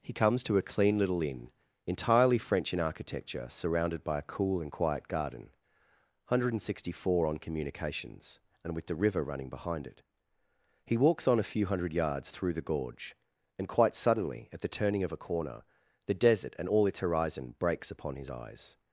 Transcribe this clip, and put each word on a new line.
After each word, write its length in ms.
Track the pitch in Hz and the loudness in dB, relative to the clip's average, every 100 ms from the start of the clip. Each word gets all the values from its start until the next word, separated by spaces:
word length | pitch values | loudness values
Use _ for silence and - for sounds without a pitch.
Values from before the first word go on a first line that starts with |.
He 120 | - | -8
comes 280 | 120 107 123 | 2 4 4
to 140 | - 98 | 2 2
a 60 | |
clean 340 | - - 101 107 | 2 2 4 4
little 240 | 95 90 | 2 2
inn 300 | 76 65 60 _ _ _ - | -2 -4 -12 _ _ _ -4
entirely 500 | 95 - 117 127 120 | -2 4 6 6 4
French 360 | - 95 - | 2 0 0
in 60 | 90 | -2
architecture, 680 | 80 - - 71 - 71 60 | -2 -4 -8 -8 -8 -8 -6
surrounded 540 | - 85 82 85 82 | -4 0 2 0 -2
by 160 | 80 73 | -2 -4
a 80 | - | -4
cool 340 | - 95 95 | -2 0 0
and 100 | 76 | -4
quiet 360 | - 82 71 - | 0 0 0 -4
garden, 420 | 87 71 60 52 _ _ _ _ _ _ _ - | -4 -4 -6 -16 _ _ _ _ _ _ _ -2
one 140 | 123 | 0
hundred 180 | 123 113 | 0 0
sixty 380 | - 98 87 - | -2 -2 -6 -4
four 300 | 95 90 80 | 0 2 2
On 100 | 78 | -2
Communications 1000 | - 80 71 - 76 - 60 50 - - _ _ | -4 -4 -4 -4 -6 -6 -10 -12 -14 -14 _ _
and 120 | 85 | -8
with 120 | 80 - | -8 -6
the 80 | |
river 280 | 80 104 92 | 0 2 2
running 260 | 69 69 67 | -4 -6 -8
behind 360 | 64 87 82 | -8 -6 -6
it. 160 | 64 53 _ _ _ _ _ _ _ _ | -6 -14 _ _ _ _ _ _ _ _
He 120 | - 117 | -2 4
walks 300 | 143 165 - | 4 4 4
on 120 | 117 | 4
a 120 | 101 | 2
few 160 | 107 95 | 0 0
hundred 260 | 95 87 | 0 0
yards 380 | 80 78 69 - | 0 0 -2 -6
through 220 | - 92 | -2 -2
the 140 | 80 71 | -2 -2
gorge, 480 | 76 64 60 - - _ _ _ - | -2 -2 -10 -14 -16 _ _ _ -10
and 80 | 95 | -2
quite 280 | - 113 | 4 4
suddenly 540 | - 120 113 82 58 57 | 4 2 2 0 -6 -12
at 100 | - | -8
the 140 | - | -4
turning 280 | - 104 101 | 0 0 2
of 80 | 90 | -2
a 60 | 78 | -4
corner 440 | - 85 73 57 - _ _ _ - | -4 -2 -2 -8 -16 _ _ _ -4
the 80 | |
Desert 400 | 95 117 107 71 - | 4 6 4 -2 -6
and 100 | |
all 220 | 82 107 101 | 2 4 4
its 140 | - | 2
horizon 540 | 90 80 80 78 64 58 | 0 2 0 -4 -10 -2
breaks 320 | 87 82 - | 0 0 -4
upon 240 | - 73 | -6 -8
his 160 | 69 65 | -8 -8
eyes. 460 | 60 55 55 - - _ | -10 -12 -12 -14 -14 _